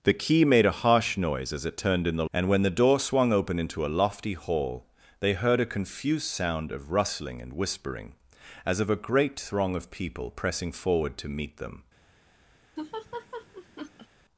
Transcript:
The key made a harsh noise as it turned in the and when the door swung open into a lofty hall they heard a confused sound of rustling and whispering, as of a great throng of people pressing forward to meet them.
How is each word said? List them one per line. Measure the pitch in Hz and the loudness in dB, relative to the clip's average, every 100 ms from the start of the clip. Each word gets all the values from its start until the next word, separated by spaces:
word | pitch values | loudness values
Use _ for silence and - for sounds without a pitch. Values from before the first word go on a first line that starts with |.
The | - | 4
key | 98 - 160 | 2 4 6
made | 151 120 | 8 8
a | 101 - | 6 4
harsh | 117 117 110 | 4 4 4
noise | - 85 67 64 | 0 0 0 -4
as | 76 | -4
it | 76 - | -6 -2
turned | 101 90 85 | 0 2 2
in | |
the | 82 80 | 0 -2
and | 90 92 | 0 2
when | 98 | 4
the | 98 85 | 2 4
door | 123 139 | 4 4
swung | - 131 123 | 2 2 4
open | 104 98 87 | 2 2 -2
into | 80 80 73 | -4 -2 -2
a | |
lofty | 82 101 - 110 | 2 0 0 -8
hall | 85 - 80 67 64 _ _ _ _ | -8 -2 -2 -2 -6 _ _ _ _
they | 98 | -2
heard | 92 120 123 | 0 0 0
a | 117 | 0
confused | 104 92 - 139 156 - | -4 -6 -6 -2 -2 -4
sound | - 87 80 78 | -4 -2 -2 -6
of | 69 69 | -10 -2
rustling | 95 95 - 73 62 | 0 0 -6 -10 -10
and | 62 | -12
whispering, | 71 92 - 69 60 52 - _ _ - - - | -4 -4 -4 -10 -10 -12 -20 _ _ -20 -8 -4
as | 92 | 0
of | 104 | 0
a | 104 | 0
great | - 131 143 - | 2 2 2 -4
throng | - 101 95 90 | -6 -2 0 -2
of | - | -6
people | - 87 - 62 | -8 -8 -6 -10
pressing | - 110 - 87 | -4 -6 -4 -8
forward | - 92 85 73 65 | -4 0 2 0 -6
to | 73 | -8
meet | 73 71 - | -6 -8 -8
them. | 57 - _ _ _ _ _ _ _ _ _ - 311 440 440 480 - 466 453 403 - - 294 _ 220 _ _ | -12 -14 _ _ _ _ _ _ _ _ _ -14 -10 -12 -10 -14 -12 -16 -16 -20 -20 -16 -16 _ -20 _ _